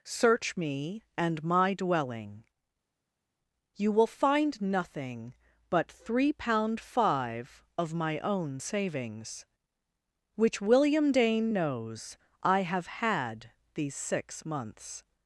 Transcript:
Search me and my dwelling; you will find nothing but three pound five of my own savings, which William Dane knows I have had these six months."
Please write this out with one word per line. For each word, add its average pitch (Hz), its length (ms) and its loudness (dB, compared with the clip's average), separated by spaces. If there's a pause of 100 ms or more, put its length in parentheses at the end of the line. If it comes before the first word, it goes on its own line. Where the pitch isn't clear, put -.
Search - 540 0
me 156 460 -6 (140)
and 165 260 0
my 180 300 4
dwelling; 123 720 -2 (1300)
you 208 160 0
will 220 140 6
find 294 560 2
nothing 131 720 -4 (360)
but 165 200 2
three 262 420 0
pound 220 480 0
five 131 840 0 (140)
of 165 160 -2
my 160 260 -2
own 165 400 -2
savings, 131 880 -6 (880)
which 220 260 2
William 285 520 4
Dane 226 420 2
knows 123 640 -4 (260)
I 190 180 4
have 180 260 -2
had 135 640 -4 (240)
these 143 200 -4
six - 500 -6
months." 135 580 -8 (220)